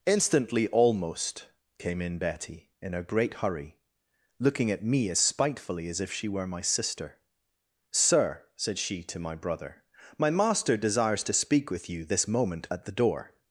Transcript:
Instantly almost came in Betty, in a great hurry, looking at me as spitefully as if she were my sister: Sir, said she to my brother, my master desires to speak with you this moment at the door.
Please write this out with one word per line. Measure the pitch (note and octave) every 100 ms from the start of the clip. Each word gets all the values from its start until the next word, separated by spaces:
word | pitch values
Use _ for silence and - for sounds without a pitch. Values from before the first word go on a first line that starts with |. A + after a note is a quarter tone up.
| -
Instantly | G3+ - D3+ A#2 A#2 G#2+
almost | A2+ A#2+ G#2+ E2+ - - - - _ _ _
came | F#2 F2
in | F2 E2+
Betty, | E2+ D#2+ - E2 _ _
in | F#2+
a | F2+
great | F2 G#2+ A#2+
hurry, | - G#2 E2 D2+ _ _ _ _ _ _ _
looking | C3 - A2+
at | F#2+
me | A2 C3+ G#2
as | E2
spitefully | - - C#3+ B2+ - F2 E2+
as | E2+
if | F#2+
she | - G#2+
were | G2 F#2
my | F2
sister: | - - - - D2+ - _ _ _ _ _ _ _
Sir, | - - D#3+ F2+ C#2+ _
said | - - F#2+
she | - F#2+
to | E2+ F2+
my | E2
brother, | D#2+ F2+ D#2+ D2 - _ - - -
my | D3+
master | F3 A3 G3+ -
desires | A2 A2 G#2+ A2+ G#2
to | -
speak | - - D3 C#3+
with | F2 -
you | E2+
this | D#2+ G2 -
moment | A#2 A2 E2+ -
at | F2+
the | -
door. | G2 A#2 D2 - _ _